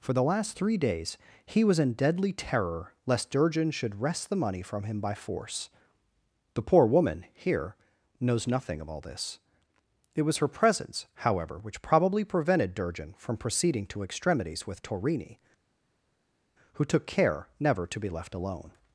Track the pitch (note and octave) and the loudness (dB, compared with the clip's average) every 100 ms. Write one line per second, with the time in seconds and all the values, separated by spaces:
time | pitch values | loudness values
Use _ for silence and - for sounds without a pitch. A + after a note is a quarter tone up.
0 | - B2+ C3 G3+ G#3 - G3+ A3 C3+ E2 | 0 2 2 0 -4 -4 -2 2 0 0
1 | E2 - - - - G#3+ A3 E3 C3+ A2+ | -6 -12 -20 -20 -2 2 4 4 2 4
2 | C#3 F3 G3 F3+ - B2 F2+ E2 - _ | 2 2 -2 -2 -2 0 0 -4 -10 _
3 | - A#2+ - C#3 E3 D#3 D#3+ - A#2 G2+ | 0 0 2 2 2 2 0 -2 -6 -2
4 | C3+ F3 - G3+ A#2 F#2 F#2+ G#2 G#2 G#2+ | -4 -4 -4 -2 0 -2 -4 -6 -4 -4
5 | G2+ G#2 - F#2 A2 - - _ _ _ | -4 -6 -6 -8 -6 -10 -10 _ _ _
6 | _ _ _ _ _ - G#2+ F3+ A2+ D3+ | _ _ _ _ _ -6 6 6 8 4
7 | C3+ D#2+ - _ F3+ D3 E2 - _ _ | 2 -2 -12 _ -2 -2 -4 -12 _ _
8 | _ _ B2 A#2 A#2+ B2+ - D#2+ D#2 D#2 | _ _ 0 0 0 -2 -2 -8 -8 -10
9 | - - - - _ _ _ _ _ _ | -12 -10 -10 -10 _ _ _ _ _ _
10 | _ - D#3 D3+ C#3+ - A3+ G3+ - - | _ -2 0 0 -2 4 4 4 -4 -10
11 | - - A#2+ F#2+ D#2+ F2 G#2+ - - D#3 | -12 -2 0 2 -2 -8 -10 -12 4 4
12 | F#3 G#3 G3+ F3+ D#3 F#3 F#2+ G2+ F2 F2 | 6 0 0 0 2 2 2 -2 -4 -4
13 | D2+ - - A2 A#2+ - F3 B2 G2 G#2 | -12 -10 -6 -4 -2 0 0 0 -4 -8
14 | G2 - F3+ D3+ E2 D#2+ - F2+ - G2 | -8 -2 0 0 -2 -6 -8 -10 -6 -2
15 | A#2+ D3+ - - _ _ _ _ _ _ | 0 -2 -6 -18 _ _ _ _ _ _
16 | _ _ _ _ _ _ _ - D3 D#3 | _ _ _ _ _ _ _ -4 2 2
17 | - - C#3+ D2+ - _ D3 G2+ E2+ A2 | 0 2 2 0 -10 _ 0 0 -2 -4
18 | G2+ E2 - F2+ F#2 F2 D#2+ _ _ | -4 -6 -8 -6 -6 -6 -12 _ _